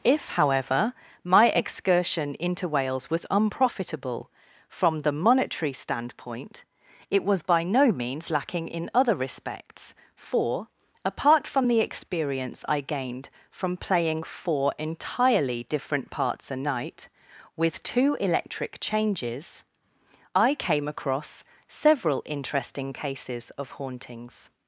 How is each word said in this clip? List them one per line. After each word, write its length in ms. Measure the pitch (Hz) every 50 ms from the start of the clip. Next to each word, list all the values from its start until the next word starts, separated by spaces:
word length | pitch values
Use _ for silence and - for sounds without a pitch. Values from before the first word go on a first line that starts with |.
| _
If, 260 | - 285 311 - -
however, 640 | - - 156 139 135 135 127 - 131 139 190 247 - - - - - _ _
my 260 | 180 180 202 233 233
excursion 840 | - - 214 - - - _ 190 180 175 175 - - 170 147 143 143
into 320 | - 170 180 180 - -
Wales 440 | 160 147 139 135 131 131 131 - -
was 160 | 160 170 - -
unprofitable 1000 | - 202 214 214 - - 156 - - - 185 - - 135 - 127 120 113 - _ _ _ _ _ _ _ _
from 340 | _ - - 190 165 160 156
the 100 | 143 151
monetary 640 | 143 147 175 220 262 269 - - - - 165 143 131
standpoint, 920 | - - - 139 117 120 120 - - - 123 117 117 147 214 - - - _ _ _ _ _ _ - - _
it 120 | - 196 -
was 200 | 190 202 175 -
by 200 | - 175 165 170
no 280 | 175 202 254 294 254
means 400 | 180 127 120 123 131 156 165 -
lacking 360 | 165 147 - - - 170 165
in 220 | - - 170 165 - -
other 200 | 240 262 247 190
respects, 760 | 131 127 135 - - _ 127 107 - - _ - - - - - _ _ _ _
for, 540 | _ - - - 226 147 117 123 160 226 _ _ _ _ _ _ _ _
apart 400 | 196 - - - 285 311 294 294
from 220 | - - 277 254
the 140 | 240 240 226
experience 840 | 220 - - - - _ 185 165 151 143 135 135 131 123 - - -
I 140 | - 151 147
gained 480 | 139 - 151 139 131 127 120 127 135 - _ - _ _
from 260 | _ - - 180 180
playing 460 | 175 - - 196 175 170 160 160 156 160
four 500 | - - - - 180 156 139 135 139 - -
entirely 840 | 156 156 165 _ - - - - 247 262 247 180 147 127 123 120 120
different 460 | _ 151 139 - - 151 139 123 _
parts 400 | - - 139 123 - - - -
a 60 | 135
night, 540 | 127 135 147 131 120 127 - _ - - - _ _ _ _ - - - - _
with 280 | - 165 165 - - _
two 320 | - - 247 262 285 294 -
electric 560 | 202 185 165 - - - - - 147 - - -
changes, 840 | - - 214 214 214 214 196 - - 117 117 135 165 - - - _ _ _ _ _ _ _ _ _ _ _ _ _ _
I 220 | _ 185 214 262 294
came 320 | - - - 160 147 147
across 560 | 143 147 - - 143 131 143 - - - - - _ _ _ _
several 560 | _ - - - 302 311 247 - 165 139 127 -
interesting 680 | - 151 143 135 - - 139 - - _ 151 135 135
cases 580 | 135 - - 139 139 - - - 123 120 - -
of 220 | - - 139 -
hauntings. 760 | - - 139 131 127 123 - - 120 117 120 120 - - - - _ _ _